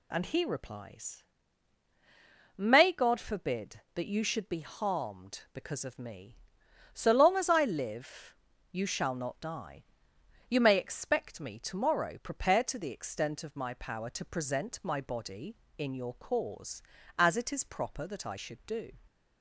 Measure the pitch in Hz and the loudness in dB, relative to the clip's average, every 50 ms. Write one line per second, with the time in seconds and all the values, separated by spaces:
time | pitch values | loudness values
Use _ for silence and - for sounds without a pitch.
0 | _ _ - 170 185 - - 339 349 277 165 - - - 110 104 98 - - 107 | _ _ -2 -2 -2 0 0 0 0 0 -2 -4 -6 -10 -12 -12 -12 -14 -14 -12
1 | - - - - _ _ _ _ _ _ _ _ _ _ _ _ _ _ _ _ | -12 -12 -12 -14 _ _ _ _ _ _ _ _ _ _ _ _ _ _ _ _
2 | _ _ - - - - - _ _ _ _ - 196 220 254 285 349 381 339 - | _ _ -20 -20 -20 -20 -20 _ _ _ _ -2 4 8 8 8 8 8 6 2
3 | 254 233 240 233 - - 226 180 - 151 123 113 101 - - - _ _ _ 175 | 4 4 4 2 -2 -6 -6 -4 0 -2 -2 -2 -4 -10 -14 -20 _ _ _ -6
4 | 165 - 202 214 220 - - 226 185 _ - 165 139 - - - 214 202 185 160 | -4 -2 -2 0 0 0 -2 -2 -4 _ -6 -6 -6 -12 -8 -2 0 0 0 0
5 | 127 107 101 92 92 98 - - - _ _ 131 - - 151 131 - 131 - - | -2 -4 -8 -12 -14 -14 -16 -16 -18 _ _ -12 -8 -6 -6 -6 -6 -8 -8 -8
6 | 123 120 104 90 95 117 - - - _ _ _ _ _ _ - - - - - | -10 -10 -10 -12 -14 -16 -18 -20 -20 _ _ _ _ _ _ -20 -20 -20 -14 2
7 | - 226 233 254 285 349 381 381 359 - 339 320 302 240 170 147 127 110 107 120 | 4 6 8 10 8 8 8 4 4 4 4 4 4 2 0 -2 -2 -4 -6 -8
8 | 127 - - - - - - _ _ _ _ _ _ _ - 180 196 190 - - | -12 -14 -18 -18 -20 -20 -20 _ _ _ _ _ _ _ -4 -4 -2 -2 -2 0
9 | 165 135 127 127 123 123 - - - 160 165 143 95 71 69 - - _ _ _ | 0 0 0 -2 -4 -6 -8 -8 -8 -8 -8 -8 -10 -12 -16 -20 -20 _ _ _
10 | _ _ _ _ _ _ - - - _ 240 254 240 220 202 185 - - - - | _ _ _ _ _ _ -20 -20 -4 _ 4 8 10 10 8 8 4 -4 -10 -12
11 | - _ 302 - - - - - 156 120 98 113 - - - 185 240 302 311 202 | 0 _ 0 0 0 -6 -12 -10 -8 -8 -8 -8 -10 -8 -6 -2 0 0 2 0
12 | 117 82 78 - _ - 156 _ - 190 185 220 254 - - 233 180 135 107 _ | -2 -4 -6 -10 _ -12 -10 _ 2 4 4 4 2 0 -6 -6 -6 -8 -8 _
13 | - - - - 156 147 151 - - 147 _ 143 131 123 123 _ - - 117 110 | -12 -10 -2 -2 0 0 -2 -6 -10 -10 _ -6 -6 -6 -6 _ -8 -6 -6 -4
14 | 110 117 - - 165 - - 175 151 127 139 135 175 240 - - - 180 151 143 | -6 -6 -6 -8 -10 -4 -4 -4 -2 0 -2 -2 -2 -4 -10 -8 -4 -2 -2 -2
15 | 131 - 123 117 107 - 95 101 131 202 233 _ _ _ _ - 147 135 131 131 | -2 -4 -6 -6 -6 -8 -10 -10 -10 -10 -12 _ _ _ _ -6 -4 -4 -4 -4
16 | 123 120 123 - - - 247 233 175 107 95 - - - - - - _ - - | -4 -6 -6 -8 -6 -2 -2 0 0 -2 -8 -10 -12 -12 -12 -14 -16 _ -20 -20
17 | - - - - 175 170 170 226 240 - 285 269 - _ - - 180 - - - | -20 -10 2 4 4 4 4 2 -4 -4 -6 -6 -8 _ -6 -6 -6 -4 -4 -8
18 | 147 190 208 - - 113 98 98 - - 117 - - - 220 226 175 - - - | -8 -8 -8 -8 -8 -8 -8 -8 -10 -12 -12 -14 -8 -8 -6 -6 -6 -10 -16 -20
19 | - _ _ _ _ _ _ _ | -20 _ _ _ _ _ _ _